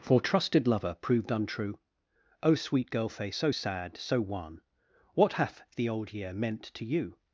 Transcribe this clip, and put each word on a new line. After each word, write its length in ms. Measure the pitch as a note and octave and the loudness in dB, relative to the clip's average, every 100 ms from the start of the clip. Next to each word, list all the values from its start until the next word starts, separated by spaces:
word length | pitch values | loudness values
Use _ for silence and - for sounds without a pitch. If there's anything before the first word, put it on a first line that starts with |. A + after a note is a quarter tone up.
For 180 | - B2+ | 6 4
trusted 480 | - G3 - D#3+ A#2+ | 6 2 4 4 4
lover 280 | G#2+ F2 E2+ | 2 0 -4
proved 320 | - A#2+ G#2 | 2 2 2
untrue? 460 | A2+ G#2 - G2+ - _ _ _ _ _ _ | -2 -2 -4 -6 -8 _ _ _ _ _ _
O 140 | D#3+ | 2
sweet 340 | D3+ - C#3 B2 | 2 2 0 0
girl 180 | A#2+ A2+ | -2 -4
face, 300 | - G#2 | -4 -6
so 180 | - D#3 | 0 0
sad, 480 | B2+ G#2 F#2 F2+ - | 0 -4 -4 -6 -10
so 240 | - B2+ | -2 0
wan 400 | G2 G2 D#2+ D#2 _ _ _ _ _ | 0 -4 -8 -14 _ _ _ _ _
What 200 | - G3 | 2 2
hath 280 | - C3 - - - | 2 -4 -4 -12 -4
the 120 | A#2 | -2
Old 240 | A2 G#2+ | -2 -6
Year 200 | G#2+ F#2 | -8 -8
meant 320 | F#2+ A2+ A2 - | -2 -2 -4 -10
to 100 | - | -12
you? 320 | A2+ E3 F#2+ - _ | -4 -4 -4 -10 _